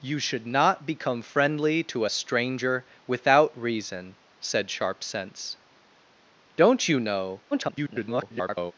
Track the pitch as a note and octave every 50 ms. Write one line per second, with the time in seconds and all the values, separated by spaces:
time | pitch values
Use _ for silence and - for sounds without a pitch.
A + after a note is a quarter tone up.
0 | C3 C3 D3+ C#3+ - - - A#2 A2+ A#2 B2 C#3 D3+ F3+ G3 - D3+ C3+ D#3+ -
1 | - C#3 B2 A#2 A2 - - C#3+ C#3+ D3 D3+ D3 D3+ D#3 D#3 E3 D#3+ - - A#2+
2 | G#2+ G2+ - - - - B2+ A#2 A#2+ B2+ C3 B2 B2+ B2+ B2+ B2+ - _ - -
3 | _ - B2 B2 - C#3 C3+ D3 D#3 D3 - B2 A#2 A#2+ A#2 A2 G2 - G2 F2+
4 | F2+ F#2 F#2+ _ _ _ _ _ - - - A2 G2+ G2+ - - G#2+ F#2+ G2 _
5 | - - - G#2+ F#2+ F#2+ - - - - - _ _ _ _ _ _ _ _ _
6 | _ _ _ _ _ _ _ _ _ _ _ - E3 A3 C4+ - - - D3+ C3
7 | A2+ G#2 G2+ G2 F#2+ F#2+ F#2+ G2 _ _ C#4+ C#4 - D3+ - C#3+ D3 C#3 - B2+
8 | G#2+ G#2+ A#2 B2 G#2 - A2 A2 F#2 F#2+ G2+ F2+ F2 F2 -